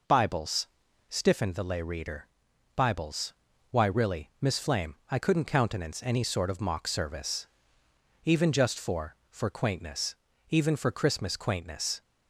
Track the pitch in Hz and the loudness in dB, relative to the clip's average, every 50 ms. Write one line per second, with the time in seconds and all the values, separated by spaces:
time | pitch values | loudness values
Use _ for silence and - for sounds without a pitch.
0 | _ _ 147 131 110 92 - 80 78 - - - - _ _ _ _ _ _ _ | _ _ 6 6 6 4 0 -4 -4 -2 -4 -4 -4 _ _ _ _ _ _ _
1 | _ _ - - - 196 175 - 120 95 87 110 95 90 92 85 82 82 87 82 | _ _ -8 2 4 4 4 4 0 -2 -2 -4 -4 -2 -2 -4 -2 -4 -4 -6
2 | 80 - 76 73 - _ _ _ _ _ _ _ _ _ _ - 131 120 107 - | -6 -8 -10 -10 -12 _ _ _ _ _ _ _ _ _ _ 2 2 2 2 -2
3 | 80 76 71 - - - _ _ _ _ _ _ _ _ - 120 110 101 95 120 | -4 -6 -6 -8 -8 -8 _ _ _ _ _ _ _ _ 4 4 4 4 4 2
4 | 117 101 90 78 78 _ _ _ - 139 - - - 156 135 101 82 76 73 _ | 2 2 0 -4 -6 _ _ _ 0 0 0 0 0 0 0 0 0 -4 -8 _
5 | _ - 135 127 - - 190 131 110 - - 139 120 107 - 95 85 78 76 - | _ -4 -4 -2 2 2 2 2 0 2 2 2 2 2 0 -6 -6 -6 -8 -6
6 | - 127 120 127 113 - - 113 90 90 95 87 - 90 80 80 - - - - | -2 0 0 0 0 0 0 0 0 0 -2 -2 -2 -2 -2 -2 -4 -4 -2 -2
7 | 82 73 78 73 - - - - - _ _ _ _ _ _ _ _ _ _ _ | -4 -4 -6 -8 -6 -6 -6 -6 -8 _ _ _ _ _ _ _ _ _ _ _
8 | _ _ _ _ _ 160 165 151 175 165 127 139 131 117 - - - - 92 82 | _ _ _ _ _ 2 2 4 4 2 4 4 2 2 2 -4 -4 -2 -2 -2
9 | 78 76 - _ _ _ _ - 120 101 _ - - 110 95 80 - 78 73 - | -4 -6 -12 _ _ _ _ -4 -4 -4 _ 0 0 0 0 -2 -6 -10 -6 -6
10 | - - - _ _ _ _ _ _ _ 160 160 147 160 156 - - 127 - - | -6 -6 -6 _ _ _ _ _ _ _ 2 2 2 2 0 2 0 -2 0 2
11 | - 151 - - - 92 - - - - 101 87 80 82 78 - - - - - | 2 2 2 0 -4 -6 -6 -4 -2 -2 -2 -2 -4 -10 -8 -6 -4 -4 -4 -6
12 | _ _ _ _ _ | _ _ _ _ _